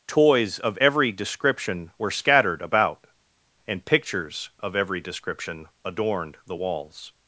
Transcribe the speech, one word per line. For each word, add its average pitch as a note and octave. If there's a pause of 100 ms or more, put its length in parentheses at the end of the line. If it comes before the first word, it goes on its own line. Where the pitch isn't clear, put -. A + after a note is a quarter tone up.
Toys C3
of G#2+
every C#3
description G2
were G#2
scattered G#2+
about, E2+ (600)
and G2
pictures F#2+ (100)
of F#2+
every F#2+
description E2 (160)
adorned F#2
the F#2
walls. D#2+ (140)